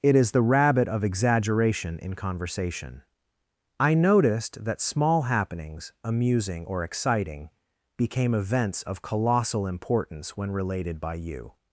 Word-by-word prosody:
It 140 -1 +6
is 125 -6 +6
the 125 - +4
rabbit 130 +1 +5
of 110 -1 -3
exaggeration 110 -4 +1
in 95 +3 -8
conversation. 90 -8 -6 0.8
I 145 +3 +5
noticed 160 - +3
that 110 -1 -4
small 155 +2 +2
happenings, 85 - -4
amusing 115 -7 -1
or 90 -1 -4
exciting, 90 - -2 0.5
became 120 0 0
events 105 -1 -1
of 95 +1 -8
colossal 115 -1 0
importance 90 -4 -4
when 100 0 -5
related 95 -4 -4
by 80 +1 -6
you. 80 -7 -10
105 Hz, 130 wpm, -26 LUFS, 90-120 Hz, 0.8 s, It